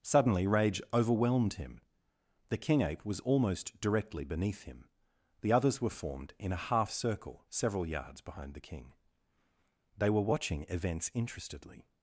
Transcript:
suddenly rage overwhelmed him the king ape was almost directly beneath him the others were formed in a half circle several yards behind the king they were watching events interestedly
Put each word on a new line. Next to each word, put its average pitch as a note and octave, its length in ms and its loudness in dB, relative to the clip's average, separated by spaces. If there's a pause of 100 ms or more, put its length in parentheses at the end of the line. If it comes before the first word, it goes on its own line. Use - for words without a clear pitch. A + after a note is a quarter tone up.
suddenly G#2 440 4
rage G#2+ 340 4 (120)
overwhelmed A#2 600 2
him B1 280 -10 (680)
the A2 80 -2
king D3+ 240 2
ape D#2 240 -2
was G2+ 160 -4
almost B2 580 0
directly G2+ 460 0
beneath E2 380 -2
him B1 260 -16 (520)
the G#2+ 120 2
others B2+ 280 4
were A2+ 100 0
formed C#2 480 -8
in F#2+ 120 -4
a F2 120 -4
half A2+ 280 0
circle - 600 -6
several G2 360 -2
yards C#2 340 -8
behind C#2+ 340 -12
the - 120 -16
king C2 280 -14 (1000)
they G#2 140 2
were G#2+ 120 4
watching G2 460 0
events E2+ 460 -2
interestedly - 760 -8 (140)